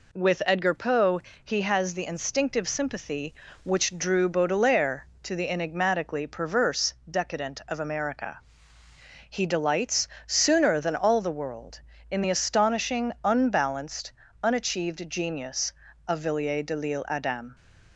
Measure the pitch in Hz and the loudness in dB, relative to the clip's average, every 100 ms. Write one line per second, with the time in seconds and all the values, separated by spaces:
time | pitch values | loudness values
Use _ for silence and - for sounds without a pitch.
0 | - 190 185 180 - 190 180 165 240 247 | -14 0 2 4 2 4 2 0 2 4
1 | 196 180 - - - 214 196 196 185 175 | 4 2 -6 -20 -4 -2 2 0 0 -4
2 | 165 170 - 269 277 233 185 - 277 - | -6 -6 -2 0 0 -2 -2 -4 -4 -4
3 | - 147 147 - - - - 185 - 180 | -6 -6 -8 -14 -20 -14 -2 0 0 -2
4 | 180 185 180 175 180 196 240 233 143 135 | 0 2 4 2 2 4 4 4 2 -2
5 | - - - 180 165 175 165 170 185 180 | -10 -18 -8 -6 -4 -4 -4 0 0 0
6 | 156 151 147 - 160 214 208 - - - | -2 -6 -6 -6 -2 2 2 0 -4 -6
7 | - 180 175 156 139 139 - 156 151 151 | -6 -4 -4 -6 -6 -8 -8 -6 -4 -4
8 | 151 143 - - - - - - - - | -4 -6 -12 -12 -20 -20 -20 -20 -20 -20
9 | - - - - 180 170 147 156 240 - | -20 -20 -12 -4 0 2 2 0 0 -2
10 | - - - - - 320 269 156 156 156 | -4 -10 -4 0 4 6 4 4 0 2
11 | 202 233 185 147 139 117 117 - - - | 4 4 2 -2 -6 -6 -14 -18 -20 -20
12 | - 196 190 185 - 220 214 226 - 240 | -4 0 2 2 2 4 4 2 -2 -2
13 | 240 - 196 240 254 190 139 135 147 - | -2 -2 2 4 4 4 2 -2 -8 -12
14 | - _ - - 220 240 - 190 170 165 | -14 _ -20 -2 0 0 -2 -2 -4 -4
15 | 170 175 170 156 127 - - - - - | -6 -4 -4 -4 -6 -6 -6 -8 -20 -14
16 | - 165 160 151 147 147 151 156 147 143 | -4 -2 0 0 0 -2 -2 -4 -2 -4
17 | - 147 139 123 120 123 - - - | -2 -2 -2 -4 -8 -16 -20 -20 -20